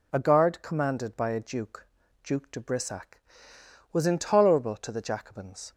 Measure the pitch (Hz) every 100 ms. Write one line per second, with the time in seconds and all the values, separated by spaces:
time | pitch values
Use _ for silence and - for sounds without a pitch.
0 | _ 139 143 151 170 165 - 156 139 131
1 | 117 - 113 113 110 127 107 - _ _
2 | _ _ - 139 _ - - 127 - 95
3 | - _ _ - - - - - _ 170
4 | 165 175 - 208 202 156 120 104 - 113
5 | 104 107 - 104 95 92 -